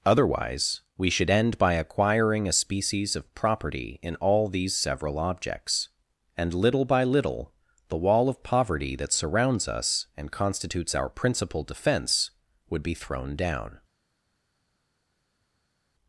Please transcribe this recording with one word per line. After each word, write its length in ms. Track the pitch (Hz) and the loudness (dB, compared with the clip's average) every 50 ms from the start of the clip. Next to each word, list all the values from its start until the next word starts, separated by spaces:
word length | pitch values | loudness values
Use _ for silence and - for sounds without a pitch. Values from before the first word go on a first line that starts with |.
| _ | _
Otherwise 760 | 98 110 147 131 87 - - 57 58 64 69 - - - - _ _ _ | 4 4 6 4 2 2 -2 -2 -4 -4 -2 -2 -2 -4 -6 _ _ _
we 120 | - 95 90 | 0 0 0
should 200 | - - 92 82 | 2 2 4 4
end 280 | 98 107 113 117 110 | 4 4 4 2 2
by 160 | - 101 90 87 | 4 4 4 4
acquiring 760 | 82 78 - - - 101 101 107 113 113 110 107 107 104 | 2 0 -2 0 0 2 4 4 4 2 2 2 0 0
a 60 | 92 85 | 2 0
species 640 | - - _ 95 98 98 - - 101 101 101 - | 0 0 _ -4 -2 -2 -2 -2 -2 -2 -2 -4
of 180 | 80 - _ _ | -6 -6 _ _
property 640 | - - 110 110 - - 76 - 67 60 55 62 - | -2 0 0 0 0 -2 -6 -4 -4 -8 -8 -10 -8
in 140 | - 87 82 | -8 -8 -6
all 300 | - - 98 101 107 110 | 0 2 4 4 4 2
these 280 | 101 92 92 90 95 - | 0 0 -2 -2 0 -2
several 440 | - - 76 67 65 76 73 71 76 | -2 -2 -2 -2 -2 -4 -4 -2 -2
objects, 680 | 80 90 90 - - - 50 - _ - - - - - _ _ _ _ _ _ _ _ _ | -2 -2 -4 -4 -6 -8 -8 -8 _ -4 -4 -4 -4 -8 _ _ _ _ _ _ _ _ _
and 160 | - 85 85 82 | -4 -2 -2 0
little 320 | 90 101 120 123 135 135 | 2 2 2 4 2 2
by 180 | 123 120 127 127 | 2 2 2 2
little 500 | 127 131 143 - 76 64 58 62 - _ _ _ _ _ _ _ _ | 2 2 2 0 0 -4 -4 -8 -12 _ _ _ _ _ _ _ _
the 80 | 85 | -4
wall 320 | 80 85 95 107 113 123 135 | 0 4 4 4 6 4 2
of 120 | 123 _ | -2 _
poverty 540 | - - 123 123 127 107 82 71 71 67 67 | -4 0 2 2 2 2 0 -2 -2 -4 -4
that 180 | 64 69 69 | -6 -4 -2
surrounds 560 | - - - 76 80 110 123 135 127 98 - | -2 -2 -2 0 2 2 2 2 2 0 -2
us 380 | - 55 57 - - - - - _ _ | -2 -4 -4 -2 -2 -2 -4 -6 _ _
and 140 | - 73 73 | -12 -10 -10
constitutes 640 | - - 101 101 98 - - 85 - 87 80 - - | -4 -2 -2 -2 -2 -4 -6 -4 -4 -4 -4 -2 -2
our 160 | 69 67 69 | -2 -2 -4
principal 560 | - - - 123 123 - 104 - - 82 71 | -4 -2 0 0 0 0 -4 -4 -4 -6 -6
defense 680 | - 73 - - 151 135 85 64 - - - - - _ _ _ _ _ _ _ _ | -6 -10 -2 0 0 0 2 0 0 -2 -2 -2 -4 _ _ _ _ _ _ _ _
would 120 | 85 78 | -6 -4
be 140 | 73 85 80 | -2 -4 -6
thrown 400 | - - - 69 64 64 69 73 | -6 -6 -8 -8 -6 -6 -6 -4
down. 440 | 73 90 87 76 62 53 52 - - _ _ _ _ _ _ _ _ _ _ _ _ _ _ _ _ _ _ _ _ _ _ _ _ _ _ _ _ _ _ _ _ _ _ _ _ _ _ _ _ _ _ _ _ _ | -2 -2 -2 -2 -4 -6 -10 -14 -20 _ _ _ _ _ _ _ _ _ _ _ _ _ _ _ _ _ _ _ _ _ _ _ _ _ _ _ _ _ _ _ _ _ _ _ _ _ _ _ _ _ _ _ _ _